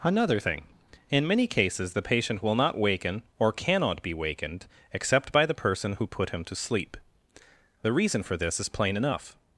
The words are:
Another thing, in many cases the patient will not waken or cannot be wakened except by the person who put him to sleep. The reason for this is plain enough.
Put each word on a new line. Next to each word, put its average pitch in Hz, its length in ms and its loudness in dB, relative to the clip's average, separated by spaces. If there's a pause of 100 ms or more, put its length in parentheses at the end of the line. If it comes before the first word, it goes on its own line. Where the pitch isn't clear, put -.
Another 185 360 2
thing, 82 260 -2 (480)
in 143 160 2
many 233 200 2
cases 92 460 0
the 101 100 -2
patient 117 380 0
will 110 140 2
not 127 240 2
waken 101 440 0 (160)
or 110 120 6
cannot 165 500 0
be 85 140 -4
wakened 78 520 -6 (260)
except - 400 0
by 147 120 6
the 156 100 -2
person 98 400 -2
who 107 120 -4
put - 240 -4
him 85 140 -6
to - 100 -8
sleep. - 420 -4 (880)
The 113 100 2
reason 110 300 2
for 92 140 -2
this 85 240 -2
is - 80 -6
plain 101 280 0
enough. 123 380 -4 (220)